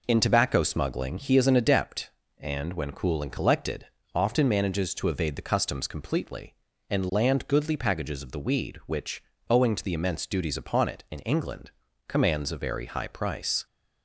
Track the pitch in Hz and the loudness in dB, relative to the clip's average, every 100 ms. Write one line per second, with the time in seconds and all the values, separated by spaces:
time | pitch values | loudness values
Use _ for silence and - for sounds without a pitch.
0 | - 113 107 117 123 95 80 85 69 64 | 2 2 6 4 4 2 2 0 -2 -2
1 | 65 78 - 131 127 127 117 127 - - | -4 -4 4 4 6 4 4 2 0 -10
2 | - _ _ _ 71 71 78 87 71 - | -12 _ _ _ -6 -4 -2 -4 -4 -2
3 | 90 78 71 - 95 147 - 53 - _ | 0 0 -2 0 2 2 -2 -8 -12 _
4 | _ 87 104 - 135 104 101 95 92 - | _ 0 0 2 2 4 2 0 -2 0
5 | 92 76 80 71 - 101 - 69 - 78 | -2 0 -2 -4 -2 -2 0 -4 -6 -8
6 | - 170 - 58 50 _ _ _ _ 101 | -4 -4 -4 -12 -12 _ _ _ _ -2
7 | 92 98 123 135 - 147 151 156 110 85 | 0 2 4 2 2 2 2 0 0 0
8 | 71 69 69 73 80 135 60 - - 78 | -2 -6 -6 -6 -2 -2 -4 -12 -4 -4
9 | - - _ _ _ 120 123 104 101 82 | -4 -12 _ _ _ 4 4 2 -2 0
10 | 90 82 - 95 80 - - 127 110 - | 0 -2 -2 -2 -2 -6 -2 0 0 -4
11 | - 73 - 160 69 53 - _ _ _ | -12 -8 -2 -2 -2 -8 -14 _ _ _
12 | - 135 101 76 71 78 64 57 60 - | -4 2 2 2 -2 -4 -4 -4 -6 -6
13 | - - 104 80 - - - _ _ _ | -8 -6 -6 -4 -4 -6 -6 _ _ _